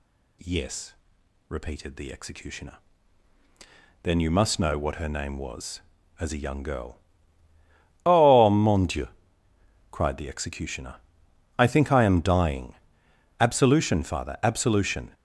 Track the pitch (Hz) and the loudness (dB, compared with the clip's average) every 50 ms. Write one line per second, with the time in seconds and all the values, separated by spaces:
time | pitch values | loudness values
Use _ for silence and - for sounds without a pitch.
0 | _ _ _ _ _ _ _ _ - 87 90 82 67 64 - - - - _ _ | _ _ _ _ _ _ _ _ -8 -4 -4 -4 -4 -6 -10 -14 -14 -16 _ _
1 | _ _ _ _ _ _ _ _ _ _ - 78 - 82 73 - - 71 69 - | _ _ _ _ _ _ _ _ _ _ -10 -8 -8 -8 -10 -10 -12 -16 -14 -12
2 | 73 65 58 - - - - - - 73 - - 78 67 - - _ _ _ _ | -14 -14 -14 -16 -16 -18 -18 -16 -14 -14 -14 -14 -16 -16 -18 -20 _ _ _ _
3 | _ _ _ _ _ _ _ _ _ _ _ _ - _ - - _ _ _ _ | _ _ _ _ _ _ _ _ _ _ _ _ -20 _ -20 -20 _ _ _ _
4 | - 87 85 85 82 80 82 95 110 - - - 90 76 73 73 73 76 73 - | -4 -2 0 0 0 0 2 0 0 0 0 -2 -2 -2 -2 -4 -4 -6 -6 -6
5 | 82 76 73 73 71 69 69 69 67 64 58 - - - - - _ _ _ _ | -8 -6 -6 -8 -8 -8 -10 -10 -12 -12 -12 -14 -14 -16 -16 -16 _ _ _ _
6 | _ _ _ - 85 73 76 73 71 69 69 69 69 73 71 64 60 60 - _ | _ _ _ -10 -8 -8 -8 -8 -8 -10 -10 -8 -8 -8 -10 -10 -10 -14 -18 _
7 | _ _ _ _ _ _ _ _ _ _ _ _ _ _ _ _ _ _ _ _ | _ _ _ _ _ _ _ _ _ _ _ _ _ _ _ _ _ _ _ _
8 | _ 170 180 170 151 143 135 123 110 104 101 104 104 107 104 98 92 85 - 73 | _ 4 6 8 8 10 10 10 8 8 6 4 4 4 4 2 2 0 -2 -6
9 | 65 - - _ _ _ _ _ _ _ _ _ _ _ _ _ _ _ - - | -8 -8 -12 _ _ _ _ _ _ _ _ _ _ _ _ _ _ _ -6 -2
10 | 85 71 67 - 71 67 65 - - 85 - - 82 78 - - 65 62 - - | -2 -2 -2 -6 -10 -12 -10 -10 -12 -12 -10 -10 -10 -10 -10 -12 -14 -16 -18 -20
11 | _ _ _ _ _ _ _ _ _ _ _ - 123 120 - 151 135 - 143 127 | _ _ _ _ _ _ _ _ _ _ _ 0 0 2 4 2 2 4 4 4
12 | 117 101 95 87 80 95 90 90 87 78 69 65 62 58 - _ _ _ _ _ | 4 4 4 2 2 2 2 2 2 0 -2 -6 -10 -14 -18 _ _ _ _ _
13 | _ _ _ _ _ _ _ _ 120 120 - - 139 123 139 160 - - 107 80 | _ _ _ _ _ _ _ _ 0 0 2 2 2 4 4 2 2 0 -2 -2
14 | 71 - 87 69 62 69 69 - - 113 110 - - 123 107 104 95 - - 76 | -2 -4 -6 -8 -8 -10 -8 -2 -2 -2 -2 -2 -2 0 2 2 0 0 -4 -8
15 | 62 - - _ | -10 -12 -18 _